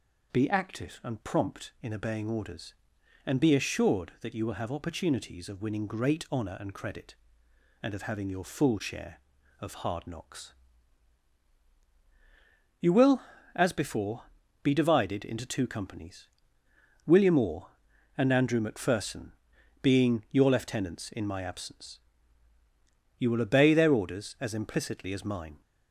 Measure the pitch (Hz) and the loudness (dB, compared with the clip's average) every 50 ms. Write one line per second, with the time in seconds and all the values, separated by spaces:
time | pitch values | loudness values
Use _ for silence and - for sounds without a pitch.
0 | _ _ _ _ _ _ - 127 131 - 202 190 185 - - - - 90 - - | _ _ _ _ _ _ 0 0 2 2 0 -2 -2 -6 -12 -14 -14 -14 -14 -12
1 | - 123 113 107 _ - - 165 110 95 - - - - _ _ - 117 107 104 | -10 -10 -10 -10 _ -2 -2 0 0 -2 -6 -12 -20 -20 _ _ -10 -8 -8 -6
2 | - 113 110 110 107 107 113 110 98 90 85 80 - - _ _ _ _ _ _ | -4 -4 -4 -4 -4 -4 -4 -6 -6 -8 -12 -14 -16 -20 _ _ _ _ _ _
3 | _ _ _ _ _ - 135 131 160 165 143 139 - - - - 240 208 131 92 | _ _ _ _ _ -2 0 4 6 6 6 4 2 -2 0 2 2 2 2 0
4 | 85 - - _ - 113 - 107 110 117 104 95 117 110 139 151 - 170 165 - | -2 -8 -14 _ -10 -8 -4 -2 -2 -2 -2 -4 -6 -6 -6 -6 -6 -8 -6 -2
5 | 196 170 135 107 - - - 87 85 - 101 92 104 110 107 107 107 101 113 110 | 0 0 0 0 -2 -8 -14 -14 -12 -12 -10 -6 -6 -4 -4 -4 -6 -6 -4 -2
6 | 120 139 156 165 - - 151 127 110 90 92 - 101 98 - - - 104 87 87 | 0 0 0 -2 -4 -6 -4 -4 -4 -4 -8 -10 -10 -12 -10 -10 -10 -10 -10 -12
7 | - - - _ _ _ _ _ _ _ _ _ _ _ _ _ - 113 101 98 | -16 -18 -20 _ _ _ _ _ _ _ _ _ _ _ _ _ -8 -8 -8 -6
8 | - - 107 101 98 98 95 95 90 - - - 151 135 110 95 - - - 82 | -6 -6 -6 -4 -4 -6 -6 -6 -8 -12 -2 2 2 2 2 0 -4 -8 -10 -10
9 | 82 85 87 _ _ _ _ _ _ _ _ _ 107 90 - - - 110 87 85 | -12 -12 -16 _ _ _ _ _ _ _ _ _ -14 -12 -12 -6 -6 -6 -6 -6
10 | - 87 85 80 - _ - - - - _ _ _ _ _ _ _ _ _ _ | -8 -12 -14 -14 -16 _ -18 -18 -18 -18 _ _ _ _ _ _ _ _ _ _
11 | _ _ _ _ _ _ _ _ _ _ _ _ _ _ _ _ _ _ _ _ | _ _ _ _ _ _ _ _ _ _ _ _ _ _ _ _ _ _ _ _
12 | _ _ _ _ _ _ _ _ _ _ _ _ _ _ _ _ - 170 175 226 | _ _ _ _ _ _ _ _ _ _ _ _ _ _ _ _ 0 4 6 8
13 | 262 277 269 233 - - - - - - _ - 175 185 165 - 147 - - 110 | 8 8 6 2 -2 -16 -20 -20 -20 -12 _ 2 2 2 2 -4 -6 -4 -2 -4
14 | 101 101 117 - - - _ _ _ _ _ _ _ 143 143 156 151 165 160 135 | -4 -4 -6 -8 -12 -20 _ _ _ _ _ _ _ 0 2 2 4 4 4 4
15 | 104 85 98 104 - - 113 113 127 - - - 127 117 - 110 98 - - 87 | 4 0 -4 -8 -8 -8 -8 -8 -8 -6 -2 -4 -2 -2 -4 -8 -8 -8 -10 -16
16 | 82 85 - - - _ _ _ _ _ _ _ _ _ _ _ _ _ _ _ | -16 -16 -18 -20 -20 _ _ _ _ _ _ _ _ _ _ _ _ _ _ _
17 | _ - 160 196 202 185 170 143 117 87 76 87 - - _ _ _ _ _ _ | _ 6 6 8 8 6 6 4 4 2 -4 -10 -12 -18 _ _ _ _ _ _
18 | _ _ _ - 131 131 131 127 127 117 120 117 107 107 - - - - 123 104 | _ _ _ 0 2 4 4 4 4 2 0 -2 -2 -4 -6 -4 0 2 2 2
19 | - - - - - - - _ _ _ _ _ _ _ _ _ - 139 131 127 | 0 -6 -10 -12 -14 -16 -20 _ _ _ _ _ _ _ _ _ 2 4 4 6
20 | 127 123 120 110 - _ - 135 135 135 131 117 - - - 113 98 87 80 - | 4 4 2 0 -4 _ 4 4 6 6 4 2 -2 -4 -4 -4 -4 -4 -6 -10
21 | - - - 120 104 101 98 95 92 90 90 - - - - _ - - - _ | -14 -12 -8 -6 -6 -4 -4 -6 -6 -8 -10 -10 -14 -14 -16 _ -20 -20 -20 _
22 | _ _ _ _ _ _ _ _ _ _ _ _ _ _ _ _ _ _ _ _ | _ _ _ _ _ _ _ _ _ _ _ _ _ _ _ _ _ _ _ _
23 | _ _ _ _ 127 120 117 113 117 101 135 135 147 156 156 160 160 160 143 110 | _ _ _ _ -2 0 0 0 0 2 6 6 8 8 8 6 6 6 4 4
24 | 92 85 87 98 104 - - _ 135 110 107 110 104 - - 160 143 - 110 - | 2 -2 -6 -10 -10 -12 -10 _ -8 -6 -4 -6 -6 -2 -4 -4 -4 -4 -8 -8
25 | - 92 98 95 98 104 104 90 80 78 76 - _ _ _ _ _ _ | -6 -6 -6 -6 -4 -6 -6 -6 -8 -12 -16 -18 _ _ _ _ _ _